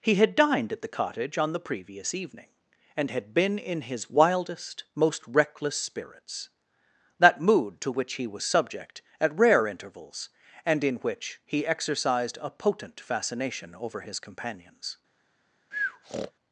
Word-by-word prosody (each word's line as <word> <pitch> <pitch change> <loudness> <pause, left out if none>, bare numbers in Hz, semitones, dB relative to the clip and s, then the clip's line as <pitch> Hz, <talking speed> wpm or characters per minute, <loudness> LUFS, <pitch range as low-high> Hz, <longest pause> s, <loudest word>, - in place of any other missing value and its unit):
He 220 -2 +4
had 210 0 +5
dined 285 -5 +4
at 440 - -5
the - - -6
cottage - - -4
on 155 0 +1
the 175 - -2
previous 100 - -6
evening, 180 -3 -9 0.5
and - - -1
had 105 +1 -6
been 200 +4 +3
in 175 -5 -5
his 120 -5 -7
wildest, 175 +2 +3
most 155 0 +2
reckless 150 +2 +2
spirits - - -7 0.7
that 175 0 +10
mood 210 - +4
to 135 - -2
which 130 0 -3
he 130 - -4
was 100 -3 -7
subject - - 0 0.2
at 155 - +3
rare 220 - +7
intervals, 105 - -10 0.4
and 155 -3 +2
in 140 -3 +2
which - - -5
he 150 +1 -2
exercised 140 -6 0
a 145 - -5
potent 205 +8 -3
fascination - - -4
over - - -8
his - - -6
companions. - - -10
155 Hz, 145 wpm, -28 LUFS, 130-180 Hz, 0.7 s, that